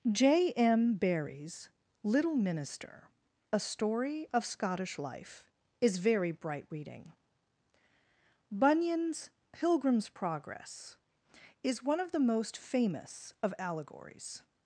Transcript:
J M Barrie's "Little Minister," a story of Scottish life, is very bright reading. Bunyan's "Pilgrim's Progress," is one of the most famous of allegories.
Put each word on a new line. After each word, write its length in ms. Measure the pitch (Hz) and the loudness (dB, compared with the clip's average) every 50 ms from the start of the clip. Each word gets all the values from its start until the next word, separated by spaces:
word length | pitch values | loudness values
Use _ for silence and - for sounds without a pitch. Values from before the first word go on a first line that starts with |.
| _ 240 | _ 0
J 400 | 208 208 254 269 302 349 359 339 - | 4 6 6 8 8 6 4 2 4
M 420 | 240 233 226 226 226 233 233 226 | 4 4 6 6 6 4 2 2
Barrie's 720 | 170 202 185 175 160 147 139 135 139 147 165 - - - - _ _ _ _ _ _ | 2 2 2 2 2 0 -4 -8 -12 -12 -12 -14 -14 -18 -20 _ _ _ _ _ _
"Little 320 | - 208 220 285 320 339 311 | -2 2 2 2 2 2 2
Minister," 760 | 262 202 185 170 156 143 - - - - - - - - - _ _ _ _ _ _ _ _ - | 2 2 2 0 -2 -4 -6 -10 -12 -14 -16 -16 -20 -20 -20 _ _ _ _ _ _ _ _ -2
a 60 | 208 | -2
story 680 | - - - - 220 214 220 233 254 285 302 311 311 - - | -2 -4 -4 -2 -2 0 0 0 -2 -2 -4 -6 -8 -2 -2
of 100 | 240 220 | -2 -2
Scottish 540 | - - _ 220 185 185 180 185 180 - | -2 -6 _ -4 -2 -2 -4 -4 -6 -6
life, 540 | - 143 131 - - - - - - - _ _ _ _ _ _ _ | -8 -8 -8 -8 -12 -14 -16 -20 -20 -20 _ _ _ _ _ _ _
is 200 | 247 233 185 180 | 2 2 2 2
very 320 | 175 226 226 202 180 170 | 2 2 2 2 0 -2
bright 340 | 160 - - 160 147 139 - _ | -4 -4 -6 -6 -6 -6 -8 _
reading. 400 | 165 151 143 131 120 117 - 156 - _ _ _ _ _ _ _ _ _ _ _ _ _ _ _ _ _ _ _ _ _ _ _ _ _ _ _ | -10 -10 -10 -12 -14 -14 -16 -20 -20 _ _ _ _ _ _ _ _ _ _ _ _ _ _ _ _ _ _ _ _ _ _ _ _ _ _ _
Bunyan's 760 | 214 196 254 277 311 330 339 339 339 330 330 330 302 - - - _ _ _ _ | 0 4 4 6 6 4 2 0 0 0 -2 -2 -4 -6 -10 -16 _ _ _ _
"Pilgrim's 580 | - - - 339 339 294 269 269 247 220 208 - | -8 -2 2 2 2 4 4 4 2 2 0 -2
Progress," 880 | _ - 202 175 160 151 - - - - - - - - - - - _ _ _ _ _ _ _ - - - - _ _ - | _ -6 -4 -4 -4 -4 -6 -10 -12 -12 -12 -16 -16 -16 -16 -18 -20 _ _ _ _ _ _ _ -20 -20 -20 -20 _ _ -4
is 200 | 262 254 - 247 | -4 -4 -2 -2
one 160 | 277 294 339 | -2 0 0
of 140 | 370 339 - | -2 -2 2
the 60 | 311 | 2
most 380 | 269 233 226 226 220 - - | 4 4 4 2 0 -4 -8
famous 760 | - - - - 254 240 202 160 120 - - - - - - - _ - | -14 -8 -2 0 2 2 2 0 -4 -8 -12 -18 -18 -18 -20 -8 _ -4
of 100 | 196 185 - | -4 -4 -4
allegories. 840 | 185 180 165 160 147 - - - - - - - - - - - _ _ _ _ _ | -6 -4 -4 -6 -8 -10 -14 -16 -16 -18 -18 -16 -16 -16 -16 -16 _ _ _ _ _